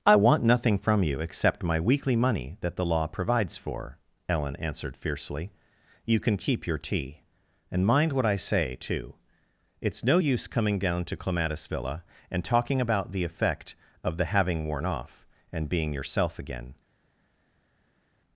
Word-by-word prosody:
"I - - +9
want 105 +4 +6
nothing 115 -3 +4
from 105 -2 +3
you 75 -4 -1
except 80 +1 +1
my 80 -2 +1
weekly 130 - +2
money 105 - 0
that 85 0 -3
the 90 - -1
law 80 -2 +1
provides 105 +3 0
for," - - -7 0.3
Ellen 75 -5 -1
answered 80 -2 -5
fiercely. 80 +8 -4 0.5
"You 115 -1 +3
can 110 -4 +2
keep - - -2
your - - 0
tea. 70 +3 -4 0.4
And 90 +1 +1
mind 145 +7 +4
what 130 -3 +1
I 100 -2 +3
say, 65 -8 +1
too. - - -5 0.6
It's - - -1
no 145 +8 +6
use 140 -9 +2
coming 105 -4 0
down 90 -2 0
to - - -5
Clematis 80 -3 -1
Villa 75 +7 -5 0.3
and 90 -1 -2
talking 120 +3 +2
about 110 -7 0
the 95 -3 -1
effect 85 -1 -2 0.3
of 80 - -2
the 90 - +2
having 90 -4 +1
worn 75 +1 -3
off 75 -10 -5 0.2
and 80 -2 -3
being 80 -3 -1
yourself 70 - -1
again. 60 +2 -9
90 Hz, 165 wpm, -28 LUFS, 80-115 Hz, 0.6 s, I